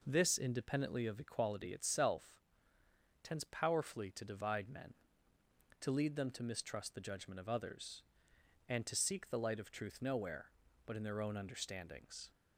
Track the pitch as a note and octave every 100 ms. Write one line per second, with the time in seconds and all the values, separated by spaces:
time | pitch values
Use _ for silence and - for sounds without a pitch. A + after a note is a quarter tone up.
0 | - D3+ F3+ - C3 A#2+ - C#3 C3+ B2
1 | A2+ G#2 - - A2 G2+ F2+ G2 - -
2 | C3 E2 - - _ _ _ _ _ _
3 | _ _ - D#3+ - - D#3+ E3 D3 B2
4 | G2 - G#2 G2 G#2+ G#2+ G2+ C#3 - -
5 | _ _ _ _ _ _ _ - - C3+
6 | D3+ D3 C3 - A#2 A2+ - G#2+ - -
7 | G2+ G2 - F#2 G2+ A#2 - - - -
8 | - _ _ - - _ - B2 A#2 -
9 | - G3 - A#2+ A2+ A2 G2+ - G#2 -
10 | C3 C3 F#2+ D2 - _ - _ - G#2+
11 | G#2+ G#2 G#2+ G#2 G2 - - F#2+ E2+ B1+
12 | A1 - - _ _